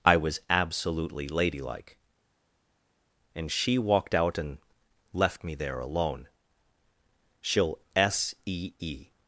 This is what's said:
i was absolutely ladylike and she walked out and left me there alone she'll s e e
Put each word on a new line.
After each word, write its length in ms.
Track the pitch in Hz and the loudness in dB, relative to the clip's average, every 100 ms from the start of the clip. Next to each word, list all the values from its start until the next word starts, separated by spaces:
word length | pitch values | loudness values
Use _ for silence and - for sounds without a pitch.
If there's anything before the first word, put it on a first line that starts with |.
i 140 | 90 85 | 6 6
was 220 | 78 76 _ | 2 -6 _
absolutely 760 | 90 85 - 87 82 80 69 71 | 2 2 -2 -4 -4 -4 -6 -4
ladylike 680 | 78 87 71 65 57 - _ _ _ _ _ _ _ _ _ _ _ _ _ _ | 0 0 -2 -8 -10 -14 _ _ _ _ _ _ _ _ _ _ _ _ _ _
and 160 | 80 78 | -8 -4
she 280 | - - 127 | -2 0 0
walked 360 | 107 101 - | 4 2 4
out 240 | 85 85 85 | 2 2 0
and 200 | 76 69 _ _ _ _ _ | -6 -8 _ _ _ _ _
left 320 | 90 92 - | 0 0 0
me 100 | 87 | -10
there 240 | 73 71 65 | -6 -6 -6
alone 480 | 64 80 82 62 - _ _ _ _ _ _ _ _ _ _ _ | -4 0 0 -2 -12 _ _ _ _ _ _ _ _ _ _ _
she'll 380 | - 104 82 - _ | -2 2 2 -2 _
s 400 | 95 98 - - - | 2 2 2 -6 -8
e 280 | - 87 92 _ | -6 -6 -6 _
e 280 | 82 67 - _ | -8 -8 -14 _